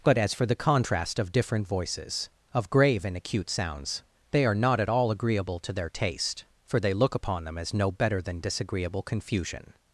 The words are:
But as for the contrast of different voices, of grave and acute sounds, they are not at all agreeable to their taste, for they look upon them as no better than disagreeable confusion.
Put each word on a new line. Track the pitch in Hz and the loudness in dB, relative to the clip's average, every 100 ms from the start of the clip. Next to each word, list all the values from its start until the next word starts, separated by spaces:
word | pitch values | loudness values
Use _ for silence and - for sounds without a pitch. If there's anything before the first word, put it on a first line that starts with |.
But | 160 120 | 4 4
as | 101 | 2
for | - 117 | 0 0
the | |
contrast | 117 - 139 117 90 82 - | 2 4 4 2 0 0 -2
of | 92 | 0
different | 123 - 107 98 | 0 2 -2 0
voices, | 95 85 - 78 - - _ _ | -2 -2 -6 -6 -8 -8 _ _
of | 123 107 | -4 2
grave | 139 139 110 | 6 6 4
and | 101 90 | -2 -6
acute | - 107 85 | -2 -4 -2
sounds, | - 87 73 69 - _ _ _ | -4 -4 -4 -8 -8 _ _ _
they | 147 127 | 2 4
are | 104 | 4
not | 123 120 | 2 2
at | 101 | 2
all | 120 120 | 2 2
agreeable | 101 117 107 92 87 | 2 2 0 0 -6
to | - | -4
their | 95 85 | -4 -4
taste, | - 101 - - - - _ | -2 -4 -2 -6 -8 -16 _
for | _ 120 | _ 0
they | 101 | 0
look | 95 135 - | 2 2 2
upon | - 90 | -4 -4
them | 80 82 | -4 -8
as | 85 | -4
no | 104 98 | 0 0
better | 95 113 98 | 0 0 0
than | 90 87 | -4 -6
disagreeable | 90 - 95 95 87 95 | -6 -4 -4 -2 -2 -4
confusion. | - 107 - 101 80 - - - _ | -4 -6 -2 -2 -2 -10 -14 -20 _